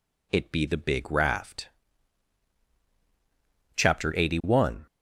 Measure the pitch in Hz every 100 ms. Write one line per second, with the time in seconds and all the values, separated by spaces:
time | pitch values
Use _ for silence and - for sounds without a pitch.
0 | _ _ _ 95 - 82 73 80 - 67
1 | - 73 76 104 - - - _ _ _
2 | _ _ _ _ _ _ _ _ _ _
3 | _ _ _ _ _ _ _ - 92 80
4 | 80 82 82 80 85 110 85 60 78 _